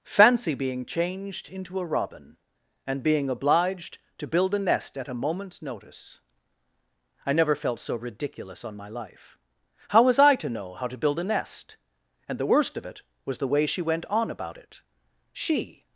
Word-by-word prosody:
Fancy 215 -5 +7
being 130 -2 -4
changed 185 +3 -3
into 190 0 -7
a 180 - -3
robin, 160 - -4 0.5
and 135 -1 -4
being 150 -3 +2
obliged 170 +8 +1 0.2
to - - -7
build 185 +4 +1
a 205 - +2
nest 190 -7 0
at 130 - -6
a - - -7
moment's 175 +10 -4
notice! 130 -9 -9 1.1
I 140 - +1
never 155 -1 +4
felt 125 -4 -3
so - - 0
ridiculous 120 -3 -7
on 110 -3 -8
my 100 0 -12
life. 115 -3 -12 0.5
How 225 +3 +8
was 255 +1 +5
I 285 0 +9
to - - -3
know 100 -6 -7
how 125 +7 -4
to 125 +1 -10
build 150 +2 0
a - - -2
nest! 215 +4 -3 0.5
And - - -5
the - - -1
worst - - +4
of - - -7
it - - -12 0.2
was 135 - -2
the 135 - -2
way 145 +3 +3
she 175 - +1
went 165 0 -1
on 225 +3 0
about 85 -2 -8
it." - - -20 0.5
"She!" - - 0
150 Hz, 185 wpm, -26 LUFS, 125-185 Hz, 1.1 s, I